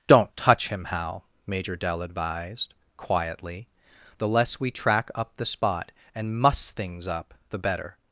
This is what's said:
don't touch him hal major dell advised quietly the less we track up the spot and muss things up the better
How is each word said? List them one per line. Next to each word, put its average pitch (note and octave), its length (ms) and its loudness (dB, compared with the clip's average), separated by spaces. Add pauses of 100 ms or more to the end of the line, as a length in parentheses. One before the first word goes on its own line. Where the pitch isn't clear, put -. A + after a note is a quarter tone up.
don't A#2+ 280 8
touch - 340 2
him F#2 160 -8
hal E2+ 400 -6 (200)
major F#2+ 300 -4
dell E2+ 260 -2
advised F2 720 -6 (240)
quietly F2 680 -4 (500)
the A2+ 120 0
less A2+ 300 2
we B2+ 120 -2
track A2 420 0
up - 220 -6
the A#2+ 100 -6
spot F#2 460 -2 (220)
and A2 260 -6
muss C#3 300 2
things F2 380 -8
up E2 260 -6 (160)
the G#2 80 -8
better F2+ 380 -4 (160)